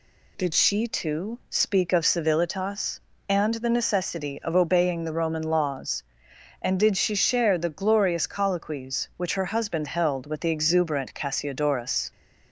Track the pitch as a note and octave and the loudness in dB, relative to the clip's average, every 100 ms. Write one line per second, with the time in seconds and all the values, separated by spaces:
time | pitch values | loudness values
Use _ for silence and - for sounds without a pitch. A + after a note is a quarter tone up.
0 | _ _ - - F3+ - - G#3 A#3 - | _ _ -20 -4 -2 2 2 0 -2 -4
1 | D#3 D3+ G3+ A#3+ _ - - G3 F3+ F3 | -2 -2 -4 -8 _ -4 2 2 4 2
2 | D#3+ F3 D#3 D#3 E3+ F#3+ F#3+ G3+ - - | 2 0 2 2 0 -2 -6 -4 -8 -8
3 | _ _ - G3 G#3 A3+ A#3 A#3+ A#3 G3 | _ _ 0 2 2 0 0 0 2 0
4 | - D#3+ D3 C#3 - F3 E3 F3+ F3+ E3+ | -2 -4 -6 -4 0 2 4 4 2 0
5 | D#3+ D#3+ D#3+ D#3+ D#3+ D#3+ C#3+ C#3 C#3+ - | -2 -2 0 -2 0 0 0 -2 -6 -8
6 | _ _ - - - - F#3 F#3 G#3+ F#3+ | _ _ -20 -20 -20 -6 -2 4 4 2
7 | - G#3 - B3 A3+ F3+ E3+ D3 G3+ A3 | -2 0 0 2 2 2 0 -2 2 4
8 | F#3+ E3+ - - G3 F3 - D3 C3 - | 4 0 -4 -2 0 0 -4 -6 -4 -6
9 | - - F3 G3 F3+ A3+ A3 D#3+ D3 F3 | -8 -6 -4 -2 0 -2 -2 -2 -2 0
10 | E3 C3+ C#3+ D3+ E3 D#3 D3+ F3+ E3 D3 | 2 0 -4 -2 0 0 2 2 2 -2
11 | B2+ - C#3+ - D3 C3+ D3 C3 A#2+ - | -4 -6 -4 -4 -6 0 0 0 -2 -4
12 | - _ _ _ _ | -6 _ _ _ _